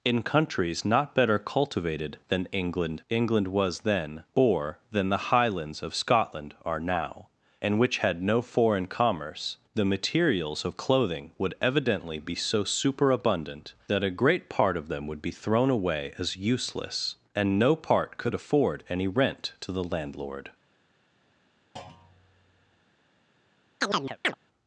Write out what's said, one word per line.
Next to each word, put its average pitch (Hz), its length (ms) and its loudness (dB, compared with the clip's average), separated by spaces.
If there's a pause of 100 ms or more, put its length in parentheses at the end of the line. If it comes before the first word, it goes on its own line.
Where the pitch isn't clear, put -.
In 120 200 0
countries 95 600 0
not 123 300 2
better 110 240 4
cultivated 82 800 -2 (100)
than 92 200 0
England 87 600 -2
England 113 420 2
was 95 320 0
then, 80 420 -2 (100)
or 87 460 2 (100)
than 98 200 0
the 95 200 0
Highlands 95 540 0
of 82 100 -8
Scotland 82 640 0 (100)
are 80 140 -2
now, 85 480 -2 (340)
and 104 180 2
which 123 200 2
had 90 200 0
no 107 220 2
foreign 107 460 2
commerce, 82 720 -2 (180)
the 104 100 2
materials 98 800 0
of 87 100 -4
clothing 87 600 0
would 92 240 0
evidently 113 560 0
be 82 160 -6
so 104 300 -2
superabundant, 101 1120 0 (140)
that 98 140 2
a 95 140 -2
great 147 320 2
part 95 260 2
of 76 120 -4
them 73 180 -4
would 76 160 -6
be 87 80 -4
thrown 113 400 2
away 85 480 -2
as 90 180 -4
useless, - 840 -4 (180)
and 98 240 2
no 131 160 6
part 117 420 0
could - 160 -4
afford 98 560 0
any 92 180 -2
rent 101 520 -2
to - 120 -10
the 92 120 -2
landlord. 71 680 -6 (4000)